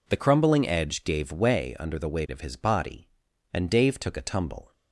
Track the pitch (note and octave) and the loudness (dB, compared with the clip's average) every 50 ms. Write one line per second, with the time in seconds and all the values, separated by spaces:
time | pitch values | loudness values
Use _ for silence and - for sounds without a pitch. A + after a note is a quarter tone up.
0 | _ _ - - - C#3 C#3+ D3+ D#3 D#3 D3+ D3 C3+ - E2+ E2 D#2+ D2 - - | _ _ -4 0 4 4 4 6 6 4 4 4 2 2 0 0 0 -2 -4 -4
1 | _ - D#2 D2+ D2 C#2+ D#2 D#2+ G#2+ A#2+ B2 F2+ C2 B1+ B1 - D2+ E2 D#2 D2+ | _ -2 -2 -2 -2 -4 -2 0 2 2 2 2 -2 -6 -8 -8 -6 -6 -4 -4
2 | E2 D#2 D2 E2 D#2 - C2 C2 - C#2 C2+ - - G#2+ A2 F2+ - - - - | -4 -4 -2 -4 -4 -4 -8 -10 -10 -12 -12 -4 0 0 2 2 0 -4 -10 -14
3 | - _ _ _ _ _ _ _ _ _ - E2+ F2+ E2 A2 A#2 B2+ C3+ B2+ - | -20 _ _ _ _ _ _ _ _ _ -4 -4 0 2 4 4 4 4 2 -2
4 | - F#2 - D#2+ - - - G2 F2+ C#2+ - - - _ _ _ _ _ | -8 -6 -6 -6 -8 -4 -4 -4 -4 -4 -6 -12 -14 _ _ _ _ _